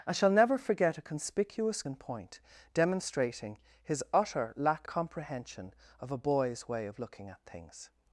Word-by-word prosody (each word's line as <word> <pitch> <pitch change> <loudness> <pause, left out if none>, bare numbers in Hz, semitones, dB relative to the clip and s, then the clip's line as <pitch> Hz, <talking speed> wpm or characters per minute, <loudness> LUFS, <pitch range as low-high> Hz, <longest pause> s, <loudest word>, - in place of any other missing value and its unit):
I 185 - 0
shall 195 +2 +5
never 230 +6 +7
forget 200 - +2
a - - -10
conspicuous 205 +8 -2
in 135 - -7
point 125 -9 -11 0.3
demonstrating 135 - 0 0.2
his 155 -3 -3
utter 195 - +2
lack 155 +2 +1
comprehension 140 - -7 0.3
of 125 - -11
a 140 - -3
boy's 130 -3 0
way 115 -2 -3
of 100 +2 -11
looking 100 -4 -11
at 95 - -17
things. 85 -2 -16
145 Hz, 155 wpm, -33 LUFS, 120-180 Hz, 0.3 s, never